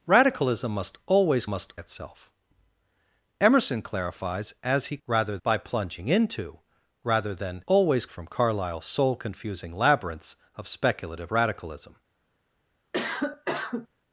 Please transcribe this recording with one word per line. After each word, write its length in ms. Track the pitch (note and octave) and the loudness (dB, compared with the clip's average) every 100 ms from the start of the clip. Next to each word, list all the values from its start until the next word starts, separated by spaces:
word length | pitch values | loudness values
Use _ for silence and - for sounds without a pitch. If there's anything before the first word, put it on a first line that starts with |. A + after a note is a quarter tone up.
| - | 6
Radicalism 640 | G#3 C4+ - C3 A2+ A#2 | 6 6 4 0 2 -2
must 260 | G#2 F#2+ - | -2 -4 -10
always 400 | - G3 F3+ C3 G#2 | 2 4 4 2 0
must 260 | G2 - - | -4 -6 -12
itself. 540 | - - E2 - - _ _ _ _ _ _ _ _ _ _ _ | -14 -12 -12 -16 -20 _ _ _ _ _ _ _ _ _ _ _
Emerson 400 | G#3 C4 - A#2 | 4 6 2 -4
clarifies 720 | - G2 F2+ - F#2 F#2 G#2+ - | -4 -4 -4 -4 -6 -6 -8 -8
as 240 | B2 C#3 - | -2 -2 -2
he 100 | C#3+ | -8
rather, 320 | - A2+ G#2+ G2 | 0 0 0 -2
by 140 | - A2 | 0 0
plunging 540 | - A#2 F#2+ - F#2 | 0 -4 -4 -6 0
into, 500 | G3 A3+ - E2 - _ _ _ _ | 2 2 -2 -8 -12 _ _ _ _
rather 320 | A#2 A2+ G#2 | 0 2 0
than 300 | F#2 G2 F2+ | -4 -6 -8
"always 400 | - G3 F3+ C3 - | 2 4 6 2 0
from 200 | - E2+ | -10 -10
Carlyle's 600 | - A#2+ G#2+ F2+ E2 - | 0 0 2 -2 -6 -4
soul 280 | - C3+ | 0 0
confusing 580 | A#2+ G#2+ F#2+ G#2+ F#2 E2+ | 0 -8 -8 -8 -8 -8
labyrinths 600 | F2 B2+ C#3+ F2 D#2+ - - _ - | 2 4 4 0 -8 -10 -12 _ -12
of 100 | - | -10
speculative 680 | - B2+ A#2 E2+ D#2+ E2+ | 0 0 0 -8 -10 -2
radicalism." 680 | A2+ A2+ G2+ E2 D2 - - _ _ _ _ _ _ _ _ _ - - - C#4+ - - - - A#3 - _ _ | 0 0 -2 -10 -12 -16 -20 _ _ _ _ _ _ _ _ _ -6 -6 -4 -6 -6 -6 -6 -6 -8 -10 _ _